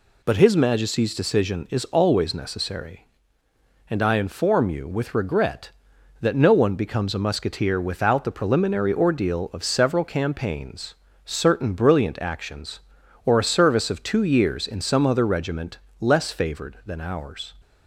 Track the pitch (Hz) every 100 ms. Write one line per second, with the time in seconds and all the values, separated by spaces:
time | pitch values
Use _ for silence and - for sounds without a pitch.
0 | _ _ - 107 220 185 123 113 110 -
1 | 110 - - 107 98 90 78 131 - 160
2 | 185 107 78 76 - - - 95 82 87
3 | _ _ _ _ _ _ _ _ _ 107
4 | 107 110 98 - 175 208 104 73 71 98
5 | 123 117 95 185 151 - - _ _ _
6 | _ - 113 135 160 214 104 92 104 117
7 | 101 98 104 101 - - 98 92 90 87
8 | 104 131 117 - 98 139 190 202 202 -
9 | 170 156 92 85 92 90 - - 127 170
10 | 160 143 139 143 113 73 67 - - -
11 | _ _ - - 165 165 131 87 123 160
12 | 95 - 87 80 - 71 76 - _ -
13 | _ - - 117 104 - 170 117 - 95
14 | - 220 196 131 90 69 - 98 - 139
15 | 139 123 113 90 87 82 82 - - _
16 | 117 151 - - 80 76 73 - 104 80
17 | 85 87 69 - - - _ _